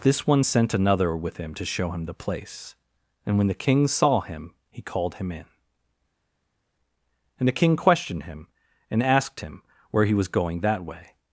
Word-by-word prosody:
This 135 +1 +2
one 145 -2 +5
sent 115 -4 +2
another 95 -4 +2
with 85 +1 -7
him 80 -3 -9
to - - -7
show 90 -2 -3
him 85 -2 -6
the 85 - -9
place; - - -9 0.5
and 105 - 0
when 100 0 +3
the 95 - -3
King 140 +1 +4
saw 135 -4 +3
him, 80 0 -13
he - - -15
called 85 -1 -4
him 95 - -7
in. 80 -3 -10 2.0
And 130 - +3
the 130 - 0
King 165 -1 +5
questioned 160 - +2
him, 75 -2 -14 0.4
and 110 +2 +1
asked 130 +1 +2
him - - -12 0.3
where 105 -1 +3
he 105 - +1
was 100 -3 +1
going 85 -1 -2
that 105 -4 0
way. 80 0 -15
100 Hz, 185 wpm, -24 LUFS, 85-130 Hz, 2.0 s, one